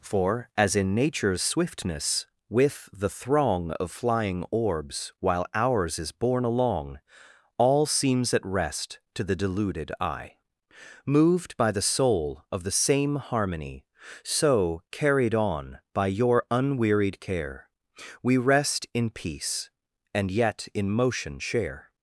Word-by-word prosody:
For, 100 +5 -1
as 105 -1 +4
in 100 -1 +1
nature's 110 - +1
swiftness, 95 - 0 0.2
with 130 +6 +2
the 100 +1 -3
throng 125 - 0
Of 90 0 -5
flying 110 -7 -1
orbs 80 -10 -2
while 90 -1 0
ours 110 -9 +1
is 80 -2 -5
borne 125 +1 0
along, 115 - -1 0.6
All 135 +6 +5
seems 125 -5 +2
at - - +1
rest 95 -5 -3
to - - -4
the 95 0 -1
deluded 95 -5 -3
eye, - - -5 0.7
Moved 160 +6 +4
by 110 -3 +3
the 105 -1 -3
soul 120 - +2
of 100 -3 -5
the 100 - -5
same 145 +6 +3
harmony, 85 - -4 0.4
So, 85 -1 +2
carried 135 -6 +2
on 80 -12 -2
by 100 -1 +1
your 120 +5 +3
unwearied 115 -6 +1
care, - - -7 0.5
We 125 +2 +4
rest 140 +3 +3
in 120 -1 0
peace, 80 -9 -5 0.5
and 100 -2 0
yet 110 +1 0
in 100 -2 -2
motion 110 - -1
share. - - -4
105 Hz, 130 wpm, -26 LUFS, 90-125 Hz, 0.7 s, All